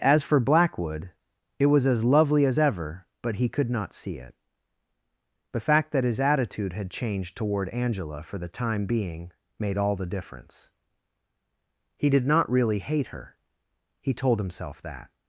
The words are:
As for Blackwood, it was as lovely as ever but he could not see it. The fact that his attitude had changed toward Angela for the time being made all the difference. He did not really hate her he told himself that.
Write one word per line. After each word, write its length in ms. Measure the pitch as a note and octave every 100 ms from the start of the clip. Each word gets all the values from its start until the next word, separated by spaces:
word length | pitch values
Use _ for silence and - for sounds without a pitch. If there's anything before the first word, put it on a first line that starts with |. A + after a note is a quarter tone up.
As 220 | C3+ D3+
for 160 | - D3
Blackwood, 720 | A#2+ D#3 E3+ - E2 D#2 F2+ _ _ _ _ _
it 80 | C#3+
was 200 | D3 C3
as 160 | A#2
lovely 420 | A#2 C#3+ D3+ D3
as 140 | C#3 B2+
ever 480 | D3+ F#2 D#2 F2 _ _
but 140 | A#2 G2+
he 140 | A#2+
could 200 | - A#2+
not 220 | A#2+ G2+
see 240 | - G2+ D2
it. 180 | B1 _ _ _ _ _ _ _ _ _ _ _ _
The 80 | A#2+
fact 320 | - D3+ -
that 120 | C#3
his 160 | B2 A2+
attitude 520 | C3+ D3 A#2 - G2
had 180 | F2+ F#2+
changed 460 | - A#2 G2 F2+ -
toward 320 | G#2+ G2+ F#2+
Angela 520 | B2 B2 G2 D#2 D2
for 160 | - G2
the 100 | F2
time 380 | - A#2+ G#2+ G2+
being 460 | A#2 F#2+ E2 E2+ _ _ _
made 180 | G#2 F#2+
all 200 | G2+ G2
the 100 | F2+
difference. 640 | F#2+ - B1+ - - - _ _ _ _ _ _ _ _ _ _ _ _ _
He 100 | C#3+
did 180 | C#3 B2+
not 240 | D#3+ -
really 280 | B2+ A#2 G#2
hate 300 | A2+ D3+ B2+
her 280 | C2+ A#1+ _ _ _ _ _ _ _
he 140 | -
told 260 | B2+ C3+ A2
himself 420 | F#2+ - D2+ C#2+
that. 280 | D#2+ C2 G#1 _